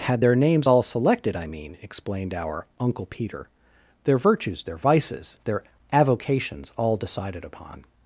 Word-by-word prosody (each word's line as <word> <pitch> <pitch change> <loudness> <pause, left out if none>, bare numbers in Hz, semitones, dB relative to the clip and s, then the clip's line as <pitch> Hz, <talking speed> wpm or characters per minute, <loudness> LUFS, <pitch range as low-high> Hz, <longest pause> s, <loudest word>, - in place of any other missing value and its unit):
"Had 125 -1 0
their 120 0 +6
names 150 +1 +4
all 125 -1 +7
selected 175 - +1
I 85 -2 -7
mean," 75 +2 -13
explained 95 -3 -3
our 80 -3 -7
Uncle 120 -7 -3
Peter. 110 +2 -10 0.5
"Their 135 -2 +3
virtues, 120 - +1
their 80 - -10
vices, 145 - +1
their - - -3 0.3
avocations, 130 - +1
all 115 -1 +1
decided 95 -2 0
upon. - - -17
115 Hz, 150 wpm, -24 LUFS, 90-135 Hz, 0.5 s, all